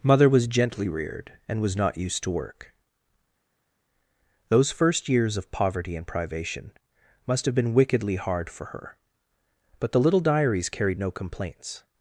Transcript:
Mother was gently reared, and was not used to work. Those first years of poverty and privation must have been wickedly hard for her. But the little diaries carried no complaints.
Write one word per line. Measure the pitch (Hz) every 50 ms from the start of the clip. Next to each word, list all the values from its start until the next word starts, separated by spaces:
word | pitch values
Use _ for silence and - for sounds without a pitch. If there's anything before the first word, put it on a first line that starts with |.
| -
Mother | 135 139 135 143
was | 135 135 127 120
gently | 120 120 123 120 120 - - 101 95
reared, | 78 80 78 - - - - - - _ _
and | - 107 110
was | 107 101 92
not | 101 101 90 -
used | 80 90 90 - - -
to | 95
work. | 87 82 65 - - _ - - _ _ _ _ _ _ _ _ _ _ _ _ _ _ _ _ _ _ _ _ _ _ _ _ _ _ _ _ _ _ _ _ _ _ _ _
Those | 113 120 139 -
first | - - 165 165 170 - - -
years | 131 120 113 110 104
of | 101 - _
poverty | - - 101 95 92 92 85 90 85
and | 80 85
privation | - - 87 85 82 80 82 82 - - - - 104 _ _ _ _ _ _ _ _ _ _ _
must | - 127 127 -
have | - 123
been | 131 120 117
wickedly | 113 127 135 - - 113 107 101 95
hard | 92 - 95 90 87 85 -
for | - - -
her. | - - - - - - _ _ _ _ _ _ _ _ _ _ _ _ _ _ _ _ _
But | - 120
the | - -
little | 127 165 190 190
diaries | 160 160 147 151 151 127 107 90 85 -
carried | - - 107 98 92
no | 98 98 95
complaints. | - - 95 87 - - 98 87 - _ - - - - _ _ _ _